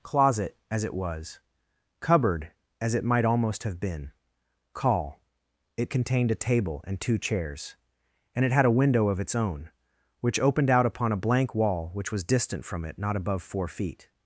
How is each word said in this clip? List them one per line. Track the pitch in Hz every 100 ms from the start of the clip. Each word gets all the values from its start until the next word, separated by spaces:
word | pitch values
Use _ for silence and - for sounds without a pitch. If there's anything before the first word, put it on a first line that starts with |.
Closet | - 143 139 110 87 _ _
as | 110
it | 104
was, | 92 90 80 85 - _ _ _ _ _ _
cupboard | - 165 117 85 76 _ _ _
as | 113
it | 113
might | 117 123
almost | 113 120 113 -
have | 113 87
been | 98 80 69 _ _ _ _ _ _
call, | - 131 98 73 - _ _ _ _ _ -
it | 120
contained | 127 120 131 120
a |
table | 110 - 120 92 73
and | - 95
two | - 110
chairs; | - 104 78 71 - - _ _ _ _ _
and | 123
it | 127
had | 135
a | 127
window | 117 139 120 104
of | 95
its | 95
own, | 117 110 76 78 _ _ _ _ _
which | 120 -
opened | 139 143 135
out | 123
upon | 120 - 117
a | 104
blank | 107 123 131
wall | 110 110 87 82
which | 101 98
was | 104
distant | 82 123 - 78
from | - 87
it | 80 -
not | 101
above | 101 92 95
four | - 98 87
feet. | - 95 - _ _